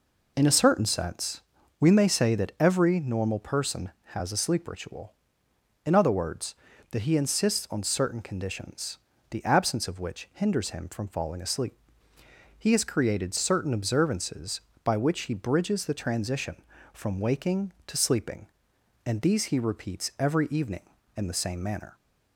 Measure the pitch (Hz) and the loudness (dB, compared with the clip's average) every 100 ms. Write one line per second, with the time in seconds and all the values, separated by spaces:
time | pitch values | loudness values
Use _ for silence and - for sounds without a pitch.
0 | _ _ _ - 143 - 254 - 107 - | _ _ _ 4 4 8 6 4 0 -2
1 | 87 - - - _ _ _ _ 151 208 | -4 -6 -8 -10 _ _ _ _ 6 6
2 | 202 - 117 113 95 _ 165 185 175 180 | 6 4 2 2 -2 _ 4 6 2 2
3 | 135 113 110 107 - 139 135 - 90 _ | 0 0 0 -2 -2 -2 -2 -6 -8 _
4 | - 107 92 104 - 170 - - - 65 | -12 -8 -6 -4 -2 -2 -4 -12 -12 -14
5 | - _ _ _ _ _ _ _ - 190 | -14 _ _ _ _ _ _ _ 2 4
6 | 151 95 82 - - - _ - _ 117 | 4 2 -2 -6 -10 -12 _ -20 _ -4
7 | 117 156 139 - 208 - - 107 98 - | 0 0 0 0 0 -2 -6 -6 -4 0
8 | 131 120 - 95 92 - - - - - | -2 -2 -8 -6 -6 -8 -12 -10 -10 -12
9 | _ _ _ 110 - 156 - 120 - 92 | _ _ _ -6 4 4 4 -4 -6 -6
10 | 87 - - - 208 151 95 82 85 - | -8 -8 -18 -4 0 0 -2 -8 -10 -8
11 | 101 - 80 90 90 - 123 _ _ _ | -6 -4 -6 -6 -6 -4 -4 _ _ _
12 | _ _ - - - _ 214 226 - - | _ _ -20 -20 -20 _ 2 2 2 2
13 | 120 104 95 - - 185 151 113 101 131 | 4 2 0 -2 0 0 2 -2 2 2
14 | 160 104 - - 82 - _ _ - 107 | 2 0 -6 -10 -10 -10 _ _ 0 2
15 | 131 170 - 101 120 151 175 202 - 147 | 2 0 -4 -4 0 0 0 -2 -2 -4
16 | - 117 107 135 - - _ - - - | -2 -2 -2 -4 -4 -12 _ -20 -20 -8
17 | 107 95 110 139 180 190 196 _ - - | -4 -2 0 0 0 0 -2 _ -10 -4
18 | - 120 - - - _ _ _ _ _ | 2 2 0 -12 -16 _ _ _ _ _
19 | - 110 165 214 - 135 113 101 - 87 | -4 0 2 2 0 0 0 -4 -8 -8
20 | - - 139 160 147 156 127 87 _ _ | -8 -2 0 0 0 -2 -4 -8 _ _
21 | _ - 95 92 95 87 98 104 - _ | _ -6 -4 -4 -4 -4 -4 -6 -10 _
22 | _ _ _ | _ _ _